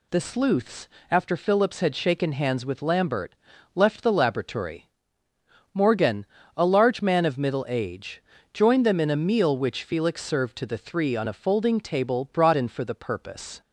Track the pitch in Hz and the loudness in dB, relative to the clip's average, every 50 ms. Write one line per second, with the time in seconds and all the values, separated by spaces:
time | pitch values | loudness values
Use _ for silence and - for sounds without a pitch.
0 | _ _ - 175 - - - 240 269 269 190 127 - - - - - _ - - | _ _ -2 -2 -2 -2 -4 0 2 2 2 0 0 -6 -18 -18 -20 _ -20 -20
1 | - _ 170 180 - - 180 156 - - 202 202 202 185 - - 185 156 131 - | -6 _ 0 0 0 0 -6 -4 0 0 2 2 2 -2 -2 -2 -2 -2 -2 0
2 | - 180 175 - 180 160 139 131 151 135 131 127 123 135 135 - 143 156 170 185 | -2 -2 0 0 -2 -4 -2 -2 -2 -2 -2 -2 -4 -6 -6 -4 -2 -2 0 0
3 | 185 156 120 101 87 - _ _ _ _ - - _ _ _ 175 196 220 - - | 0 0 -2 -4 -6 -8 _ _ _ _ -20 -20 _ _ _ 2 2 2 2 0
4 | - 240 208 175 131 120 104 120 98 - - 120 92 82 78 - _ _ _ _ | -2 0 2 4 2 2 0 -4 -8 -6 -6 -6 -6 -6 -8 -12 _ _ _ _
5 | _ _ _ _ _ _ _ _ _ _ _ _ _ _ _ 190 196 214 233 185 | _ _ _ _ _ _ _ _ _ _ _ _ _ _ _ 2 4 4 4 4
6 | 170 127 104 104 101 _ _ - - _ _ - 170 180 190 202 220 254 - - | 2 2 2 -2 -8 _ _ -20 -20 _ _ 0 2 4 4 6 4 4 2 0
7 | 208 196 180 180 170 160 131 131 143 139 131 135 127 123 123 120 107 90 87 98 | 0 0 2 2 2 0 -2 -2 -2 -2 -2 -2 -4 -2 -2 -2 -2 -4 -8 -12
8 | 104 - - - _ _ _ - _ _ - - 208 226 254 262 240 226 190 170 | -16 -18 -18 -20 _ _ _ -20 _ _ 0 2 4 4 4 4 4 2 2 2
9 | 156 151 147 147 160 180 226 233 185 151 139 127 135 123 - - - - 165 160 | 2 0 0 0 0 0 2 2 2 2 2 0 -2 -2 -4 -6 -8 -4 -4 0
10 | 160 170 165 - - - 160 139 131 117 _ - 123 104 117 110 _ - - 170 | 0 -2 -2 -4 -6 -4 -2 -2 -2 -2 _ -10 -6 -6 -6 -8 _ -6 -2 -2
11 | 156 139 120 110 110 110 104 - - 190 196 220 208 233 226 220 - - 165 135 | 0 0 0 0 -2 -4 -6 -4 -2 0 0 2 2 0 0 0 -2 -4 -4 -4
12 | 127 120 127 123 139 - - 165 165 160 160 143 123 113 - - 123 107 110 _ | -2 -2 -2 -4 -4 -4 0 4 4 4 4 2 0 -2 -4 -6 -6 -6 -8 _
13 | - - 113 - _ 95 98 - - - - - _ _ | -6 -6 -6 -6 _ -14 -14 -14 -16 -16 -18 -18 _ _